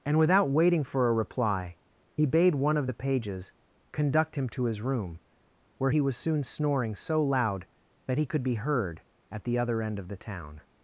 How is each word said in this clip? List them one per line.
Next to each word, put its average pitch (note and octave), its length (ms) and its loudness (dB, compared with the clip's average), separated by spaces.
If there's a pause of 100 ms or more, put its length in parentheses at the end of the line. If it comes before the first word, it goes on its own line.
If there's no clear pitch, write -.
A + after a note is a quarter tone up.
And D3 120 2
without D#3+ 320 4
waiting E3 340 4
for C3 240 0
a A#2 60 2
reply G#2 640 0 (380)
he D3+ 100 2
bade D#3+ 300 4
one D3 220 2
of C#3 100 0
the B2 80 -2
pages A2+ 600 -4 (380)
conduct D3+ 460 0
him C3+ 120 -2
to B2 160 -2
his A2 160 -2
room, G#2+ 380 -4 (580)
where C3 140 0
he D3 120 2
was C#3 160 0
soon D#3 260 0
snoring C3 520 -2
so D#3 280 -2
loud A#2+ 440 0 (400)
that B2+ 120 0
he D3+ 60 2
could C#3 180 -2
be B2 120 0
heard G#2+ 480 -2 (280)
at G#2+ 140 -8
the A#2+ 140 0
other A#2 220 0
end G#2+ 180 -4
of F2+ 100 -8
the G2 80 -8
town. D#2 440 -10 (240)